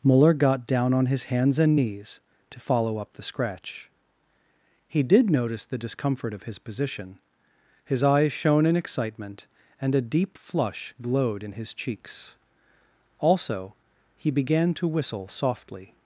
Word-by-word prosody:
Muller 135 +4 +8
got 135 -4 +2
down 125 0 +2
on 130 0 +3
his 130 -1 -1
hands 130 +3 +2
and 155 -1 +5
knees 105 -7 -2 0.3
to - - -14
follow 115 -3 0
up 105 - -10
the - - -15
scratch. - - -6 1.0
He 150 -2 +1
did 205 - +6
notice 115 -6 0
the 130 - -6
discomfort 120 0 -3
of 100 - -11
his 110 -4 -9
position, 105 -6 -6 0.7
his 135 -1 -1
eyes 145 +1 +5
shone 150 +2 +3
in 165 +1 +4
excitement 110 -10 -5 0.3
and 135 +1 0
a 140 - +4
deep 160 +11 -1
flush 145 - -4
glowed 120 -4 -1
in 105 -1 -10
his 110 +1 -9
cheeks. - - -9 0.8
Also, 115 - +1 0.4
he 155 - -1
began 155 +5 +2
to 175 - -2
whistle 125 - -3
softly. 105 -8 -5
130 Hz, 150 wpm, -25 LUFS, 115-150 Hz, 1.0 s, Muller